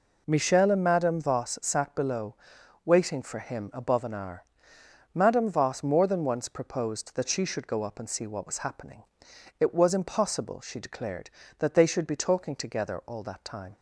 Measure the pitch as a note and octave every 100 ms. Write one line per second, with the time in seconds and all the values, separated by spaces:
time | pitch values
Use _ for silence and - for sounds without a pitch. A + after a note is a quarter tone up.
0 | _ _ - D3+ - F#3 G3 G3 F3+ F3
1 | E3+ E3 D3+ B2+ A#2+ - - D3+ C#3+ -
2 | C3+ A#2+ G#2 - - - - _ - F3
3 | F3 C#3+ - A2+ - A#2+ G2+ C#3 A#2+ B2
4 | A2+ G#2 F#2+ F2 _ _ _ - - -
5 | _ E3 G#3 A#3+ A3 E3 C3 C3 C#3+ D3+
6 | F#3+ F#3+ C#3+ A#2+ - - B2+ C3 A2+ G#2+
7 | - - B2+ - F#3+ - - A2+ G#2 -
8 | A#2 - G#2+ G#2 - - C3+ - C#3 C3+
9 | _ _ - - - _ D#3 E3+ F3 F#3+
10 | F3 - G3+ - G#2+ - - A#2+ - -
11 | A2+ F2+ - - - _ D3+ - E3 -
12 | D#3+ D3 - F3+ - C#3 A#2 A2+ G2+ F2+
13 | - A#2 G2+ F#2 - G#2+ F#2+ A2